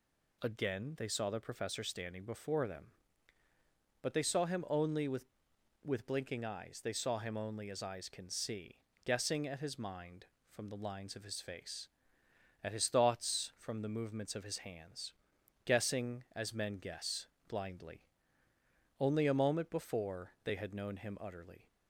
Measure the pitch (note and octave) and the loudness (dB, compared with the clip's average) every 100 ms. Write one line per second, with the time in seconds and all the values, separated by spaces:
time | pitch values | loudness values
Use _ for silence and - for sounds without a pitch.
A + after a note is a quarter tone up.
0 | _ _ _ _ A#2+ G#2+ G#2 F#2+ B2+ D#3 | _ _ _ _ -4 0 0 0 -4 -4
1 | G#2+ - G2+ A2 - A#2+ G2 - A2+ - | -2 0 2 0 -2 -4 -2 -2 -4 -4
2 | F2+ F#2 G2+ A2+ - D#3 A#2 D#2 E2 _ | -6 -6 -8 -6 0 2 2 -2 -12 _
3 | _ _ _ _ _ _ _ _ _ _ | _ _ _ _ _ _ _ _ _ _
4 | C3 D#3 D3 F3+ E3+ F#3 D#3+ D3+ D#3 D3+ | -2 0 2 4 4 0 2 4 4 2
5 | D3 C3 - _ _ _ _ _ D3 B2 | 2 0 -4 _ _ _ _ _ 0 0
6 | - C3+ C3+ B2 A2+ F#2+ F2 - A#2 A2 | 2 0 2 -2 -2 -4 -8 -4 -2 0
7 | C3 A2+ A2+ G#2+ A2 G#2+ G2+ G2 G2 F#2+ | 2 2 0 0 -2 -2 -4 -4 -4 -6
8 | - - F2+ - - G#2 E2 - _ _ | -10 -12 -6 -4 -2 -4 -6 -18 _ _
9 | - B2 - D3+ C#3+ C3+ D3+ C3 G#2 F#2 | 2 2 4 2 0 -2 -4 -2 -4 -4
10 | F2 F2 - _ _ - G#2 G2+ G#2 G2 | -10 -14 -20 _ _ -10 -8 -4 -4 -4
11 | G2 G#2 G#2 - - F2 - - - _ | -6 -10 -8 -8 -6 -10 -8 -10 -10 _
12 | _ _ _ _ _ _ G2+ G#2+ - B2+ | _ _ _ _ _ _ -6 0 4 8
13 | A#2+ A#2 - - - - - A2 G#2+ A2 | 8 6 0 -2 -2 -6 -6 -2 0 -2
14 | A2 A2 G#2 G#2+ G2+ G2 G2+ E2 E2 A#2 | -2 -4 -4 -6 -4 -6 -8 -12 -12 -10
15 | - - _ _ _ _ - A#2+ - C3 | -10 -12 _ _ _ _ 6 6 6 2
16 | A#2+ B2 - - G#2+ A2 G#2 G2 F#2 D#2+ | 0 -4 -8 -6 -4 0 0 -2 -6 -6
17 | - - - _ _ G#2+ F#2+ F2+ E2 - | -4 -6 -8 _ _ -2 -2 -6 -10 -14
18 | _ _ _ _ _ _ _ _ _ _ | _ _ _ _ _ _ _ _ _ _
19 | C#3 D3+ D3 C3+ C#3 D#3+ D#3+ E3 - A#2 | 4 6 6 8 6 4 0 -4 0 0
20 | G2+ F#2 F2+ _ - G2 G2+ G2+ G2+ G2 | 0 -4 -8 _ -4 -2 -2 -2 -4 -4
21 | G#2+ G2+ G2+ F2+ E2+ - - _ | -6 -6 -8 -10 -14 -18 -20 _